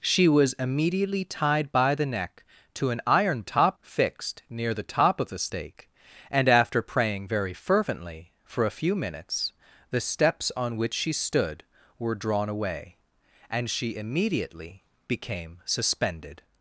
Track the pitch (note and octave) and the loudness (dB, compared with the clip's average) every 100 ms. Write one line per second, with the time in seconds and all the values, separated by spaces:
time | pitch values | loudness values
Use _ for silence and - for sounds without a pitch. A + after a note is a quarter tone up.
0 | - - F3 D3 C#3 - B2+ C#3 D#3+ F#3+ | 0 4 6 6 4 2 -2 0 0 0
1 | G3 G3 F#3 - D3+ D3+ D3 B2+ C3+ C#3+ | -2 -2 -6 -2 0 0 0 2 2 2
2 | C#3+ A2+ F2+ _ _ - _ - C3 A#2 | -2 -2 -6 _ _ -20 _ -4 -2 -2
3 | - D3+ G3+ C3 G2+ - E3+ - - - | 2 4 4 -2 -2 2 2 0 -6 0
4 | A#2 - - - _ A#2 A#2 A2 G2+ - | 0 0 -12 -12 _ -4 -2 -2 -4 2
5 | D#3+ F#3 B2+ F#2 - F2+ D2+ - _ _ | 2 2 -4 -4 -6 -6 -8 -14 _ _
6 | - - - C3+ B2+ A#2+ A#2 B2 - - | -20 -20 -4 2 6 6 6 0 0 0
7 | A2 G2 G2 A2 F#2+ F2+ - G3+ G#3 E2 | 0 -2 -2 0 0 -4 2 2 2 -6
8 | E2+ E2 E2 _ _ - G#2+ - E3 G3+ | -8 -12 -16 _ _ 0 0 0 -2 0
9 | G2+ D2+ - - - _ _ - _ B2 | -4 -8 -8 -6 -6 _ _ -20 _ -4
10 | - - D#3 - - - A#2+ A2+ A2+ - | -2 2 2 2 -6 -4 -4 0 -2 -2
11 | D#3+ D3+ - D3 E2+ D#2 - _ _ _ | -4 -4 0 0 0 -4 -16 _ _ _
12 | A2+ G#2+ G#2+ G#2 G#2 G#2 G2+ D#2 F2+ _ | -4 -2 0 0 0 -2 -2 -4 -10 _
13 | _ _ _ _ _ A#2 A#2+ - A#2 G#2+ | _ _ _ _ _ -6 -4 -4 -4 -6
14 | G#2+ C#3+ G#3+ D3+ E2+ D#2+ E2 F#2+ _ _ | -4 -2 0 -2 -4 -10 -14 -16 _ _
15 | - B2 - F#2+ E2 E2+ - - - - | -6 -4 -4 -8 -8 -12 -6 -4 -2 -2
16 | G#2+ E2 D2+ D#2+ _ _ | -4 -4 -12 -18 _ _